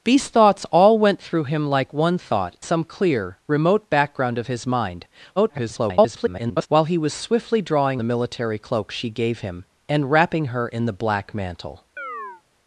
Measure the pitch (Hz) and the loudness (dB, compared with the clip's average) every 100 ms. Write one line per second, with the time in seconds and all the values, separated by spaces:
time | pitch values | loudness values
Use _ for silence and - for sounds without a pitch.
0 | - 262 - 233 214 190 - 170 202 226 | 4 2 2 4 6 4 0 6 6 6
1 | 208 190 - 165 135 156 147 139 131 143 | 4 0 -2 -2 0 -2 0 0 0 0
2 | 165 180 - 107 90 _ - 165 156 - | 0 0 -2 -2 -2 _ -4 -2 -2 -2
3 | 185 123 92 - - 147 165 214 _ 147 | 0 0 -2 -10 -2 0 2 0 _ 0
4 | 143 - 123 120 113 120 127 123 104 87 | 0 -2 -2 -2 -4 -6 -2 -2 -2 -8
5 | - _ - 185 214 - 113 - 110 95 | -16 _ -6 -2 0 -2 -6 -2 0 2
6 | 220 - 240 180 117 165 - 156 156 175 | 2 2 -6 -4 -4 -4 2 2 2 0
7 | 151 - - 226 - 226 170 151 139 131 | -2 -4 -2 -2 0 -2 0 0 0 -2
8 | 117 120 120 - 117 107 - 117 101 - | -2 -2 -4 -4 -4 -4 -4 -4 -4 -8
9 | 120 110 117 113 101 87 - _ - 151 | -8 -2 -2 -2 -8 -10 -16 _ -4 -2
10 | 135 156 170 165 143 123 120 117 117 98 | 2 2 2 0 -2 -4 -4 -2 -4 -2
11 | 110 101 - 107 92 85 78 69 _ - | -2 -2 -4 -8 -8 -8 -14 -14 _ -14
12 | 740 1077 988 932 _ _ | -12 -12 -14 -16 _ _